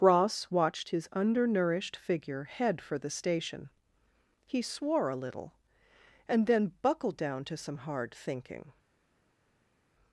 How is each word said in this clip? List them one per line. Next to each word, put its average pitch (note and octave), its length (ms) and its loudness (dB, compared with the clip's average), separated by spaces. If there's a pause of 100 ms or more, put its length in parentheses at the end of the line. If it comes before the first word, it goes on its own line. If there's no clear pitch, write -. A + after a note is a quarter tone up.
Ross F#3 480 6
watched E3+ 400 2
his E3 220 -2
undernourished G3 840 0
figure D3 480 -4
head G#3+ 360 -2
for - 160 -4
the D3 140 -6
station. E3 580 -4 (800)
He B3 160 -2
swore D4 460 -2
a C3 80 -2
little, C3 380 -8 (760)
and A3+ 180 4
then G#3+ 340 4
buckled B3+ 380 0
down C#3 280 -4
to D#3 120 -8
some C#3+ 220 -10
hard C3 360 -6
thinking. - 580 -10 (1400)